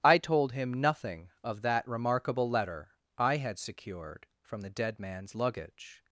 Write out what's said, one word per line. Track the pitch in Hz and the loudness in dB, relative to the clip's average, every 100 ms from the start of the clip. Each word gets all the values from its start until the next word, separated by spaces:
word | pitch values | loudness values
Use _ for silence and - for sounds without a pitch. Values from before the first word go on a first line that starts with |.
I | 147 170 | 8 6
told | - 156 139 | 6 2 4
him | 131 127 127 | 0 -2 2
nothing | 147 151 110 82 87 _ | 2 2 -6 -8 -12 _
of | 117 107 | -8 -2
that | 120 117 - | 0 0 0
remarkable | 117 120 123 - 123 120 | -2 2 0 0 0 2
letter | 120 98 80 - _ _ - | 2 0 -6 -12 _ _ 0
I | 120 147 | 2 2
had | 127 95 | -2 -4
secured | - - 110 90 78 78 - _ | -10 -10 -8 -8 -8 -12 -18 _
from | _ 110 | _ -8
the | 98 | -8
dead | 98 110 107 | -2 -4 -4
man's | 98 92 98 110 | -8 -8 -10 -2
luggage. | 123 104 78 - - - _ | -2 -2 -12 -14 -20 -20 _